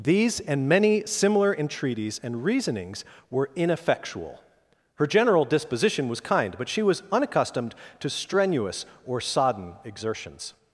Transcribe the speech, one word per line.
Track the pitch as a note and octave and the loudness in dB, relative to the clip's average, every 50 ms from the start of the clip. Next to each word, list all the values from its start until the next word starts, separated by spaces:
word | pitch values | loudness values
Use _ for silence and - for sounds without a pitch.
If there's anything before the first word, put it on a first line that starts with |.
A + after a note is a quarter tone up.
| G#2 | 4
These | C#3+ F3 G3+ A3+ A#3+ G#3+ - | 4 4 4 4 2 0 -4
and | - D#3 C#3+ C#3 C3+ | -4 -2 -2 0 2
many | C#3 E3 G3 G#3+ G#3+ G#3+ G#3 G#3 | 4 4 4 6 4 4 2 0
similar | - - - G3 G3+ G#3+ G3+ G3+ G3+ F#3+ | -4 0 2 2 4 4 4 4 2 2
entreaties | D3+ D3+ D3 - - - C3 A#2+ A2+ G#2+ G#2+ G#2 - | 0 -4 -6 -4 -2 -2 -2 -2 -2 -4 -4 -6 -6
and | - A#2+ A#2+ A#2 B2+ | -8 -8 -6 -2 -2
reasonings | F#3 A#3+ C4+ - - B2 G2+ F2 F2+ G2 - - - - - _ _ | 0 0 0 0 -2 -4 -4 -6 -8 -12 -14 -14 -16 -20 -20 _ _
were | - C3 C#3 - - | -2 -2 -2 -2 -2
ineffectual. | F3 E3+ E3+ E3 - - - B2+ - - - - G2 E2 D2 - - _ _ _ _ _ _ _ _ _ _ _ | -2 0 0 0 0 2 0 0 0 -2 -10 -8 -8 -10 -10 -12 -16 _ _ _ _ _ _ _ _ _ _ _
Her | - D3 | -2 -2
general | C#3+ - G#3 A#3+ A#3+ G3 E3 C#3+ | 4 4 4 6 6 6 4 4
disposition | A#2+ D3+ D3+ - - B2+ A2+ - A3 - - C#3 A#2+ | 4 2 0 0 -2 -2 0 0 0 0 0 -2 -2
was | A#2 - | -4 -6
kind, | - - G3+ F3 A#2+ F#2+ E2+ - | -2 0 2 2 2 0 -4 -8
but | B2 - | -8 -4
she | - G#3+ | -2 2
was | A3 G3 E3+ - - - | 2 2 2 0 -2 -2
unaccustomed | F#3+ A#3+ - - - D#3 B2 - - C3+ A#2+ A2+ - - - - - _ | 0 0 0 2 2 0 0 2 -2 -4 -4 -4 -8 -12 -20 -20 -14 _
to | - D3 | -6 -6
strenuous | - - - - - G3 G3 F#3+ E3+ B2+ G#2 F#2 - - - - - - _ | -6 -6 -8 0 2 2 2 4 2 0 0 -2 -4 -8 -12 -14 -20 -18 _
or | C3 B2 A#2+ | -6 -6 -4
sodden | - - - D3+ C3+ C3 A2+ G2+ F#2 F2 F2+ - - | -4 -2 0 2 2 2 0 -2 -8 -12 -14 -14 -16
exertions. | A#2 G#2 - A2 A2 G#2+ - - F2 - - - - - _ _ _ | -16 -12 -6 -6 -6 -6 -6 -10 -14 -14 -14 -16 -16 -16 _ _ _